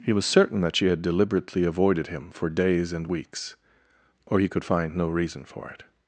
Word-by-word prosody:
He 115 - +1
was 100 -2 +1
certain 190 - +4
that 85 -2 -1
she 95 - +4
had 90 -3 +1
deliberately 90 +1 0
avoided 90 -1 +2
him - - -10
for 85 - -4
days 85 +1 +1
and 80 -1 -6
weeks, 90 +1 -7 0.7
or 100 - +1
he 95 -1 +3
could - - -4
find 85 -3 -1
no 85 -2 -1
reason 85 -1 -3
for - - -14
it. - - -16
90 Hz, 210 wpm, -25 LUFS, 85-95 Hz, 0.7 s, certain